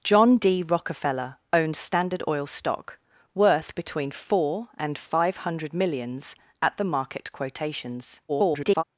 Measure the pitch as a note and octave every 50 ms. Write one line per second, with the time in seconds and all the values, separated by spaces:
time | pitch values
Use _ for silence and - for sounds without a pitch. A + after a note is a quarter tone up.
0 | _ - G#3 G#3 A3+ B3 B3+ A#3 - F#3+ F#3 F3+ F3 D#3+ F3 E3+ - - D#3+ -
1 | - C#3+ C3 B2+ B2+ B2+ C3+ _ _ _ - E3+ D#3+ D#3 D#3 - - - - F3
2 | F3+ F3+ F3+ F3+ - - D3+ C#3+ C#3+ C#3+ - - - C#3+ A2 - - - - _
3 | _ _ _ _ _ _ _ F#3 G3+ G3+ D#3+ D#3 D#3 - - - - - - D#3
4 | C#3+ C#3 - - - - G#3+ F#3+ D#3 C#3+ D#3+ G#3 A#3 _ _ - D#3 D3+ D3 -
5 | - - - E3 E3 F3+ F#3 - - F3+ E3+ D#3+ D#3 D3 D#3 F3+ F#3+ F3+ D3+ B2+
6 | A#2+ A#2+ B2+ C3+ C#3+ - - _ _ _ _ _ - B2+ - - G3+ F#3 D3+ C3+
7 | C3+ - - C#3 _ - - - C#3 C3 _ - D#3 D3+ D3+ - - B2 B2 B2
8 | B2 - - - _ - D3 C#3 F3+ F3+ D3 C#3 C#3+ G3 G3 E3 E3 _ _